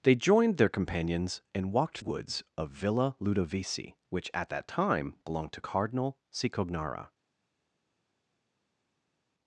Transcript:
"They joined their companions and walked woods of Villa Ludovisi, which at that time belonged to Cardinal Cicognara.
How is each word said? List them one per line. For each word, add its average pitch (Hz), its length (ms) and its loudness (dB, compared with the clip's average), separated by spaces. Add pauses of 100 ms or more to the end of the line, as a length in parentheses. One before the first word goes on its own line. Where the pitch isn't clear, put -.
"They 131 120 8
joined 214 420 6
their 104 120 8
companions 87 720 0 (100)
and 95 180 -2
walked 131 280 0
woods - 460 -6 (140)
of 78 120 -4
Villa 107 500 -2
Ludovisi, 98 760 -2 (160)
which 90 240 -6
at - 160 -6
that - 180 -6
time 104 460 -2 (100)
belonged 80 300 -4
to - 80 -14
Cardinal 123 580 -2 (140)
Cicognara. 85 800 -4 (2500)